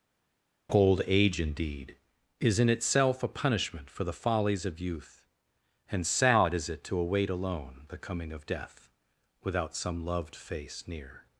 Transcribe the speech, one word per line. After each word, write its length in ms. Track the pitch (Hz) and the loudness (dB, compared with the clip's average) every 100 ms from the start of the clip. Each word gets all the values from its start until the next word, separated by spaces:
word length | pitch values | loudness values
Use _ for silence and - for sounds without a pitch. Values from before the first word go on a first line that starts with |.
| _ _ _ _ _ _ - | _ _ _ _ _ _ 2
Old 280 | 104 98 92 - | 6 6 4 4
age 320 | 95 101 85 | 4 4 2
indeed 560 | 78 73 78 69 65 - _ _ _ _ | -2 -2 -6 -6 -12 -18 _ _ _ _
is 220 | 120 101 | 0 4
in 80 | 120 | 4
itself 560 | 117 - 139 135 123 | 2 2 4 4 2
a 40 | 120 | -4
punishment 640 | - 143 104 - 80 71 | -2 0 0 -2 -8 -14
for 140 | - | -4
the 80 | 87 | -4
follies 520 | - 120 110 104 101 | -2 0 2 0 0
of 140 | 92 82 | -4 -4
youth 480 | 90 80 - - _ _ _ _ _ _ _ | -6 -6 -10 -20 _ _ _ _ _ _ _
and 160 | 95 85 | -4 -2
sad 480 | - 131 117 87 | 2 4 6 4
is 140 | 85 80 | 0 -4
it 160 | 78 | -8
to 140 | - 92 | -4 -2
await 300 | 87 101 95 | 0 0 0
alone 580 | 90 92 85 71 69 69 | -2 -4 -4 -8 -16 -16
the 80 | 87 | -14
coming 340 | - 87 80 | -8 -6 -6
of 160 | 78 - | -10 -8
death 420 | 80 - - _ _ _ _ _ _ | -8 -8 -18 _ _ _ _ _ _
without 320 | - 87 80 | -4 -2 -4
some 300 | - 92 85 | -6 -4 -4
loved 320 | 82 87 80 - | -2 -2 -4 -12
face 500 | - 80 73 - - | -10 -8 -8 -14 -10
near. 380 | 82 67 - _ | -12 -12 -18 _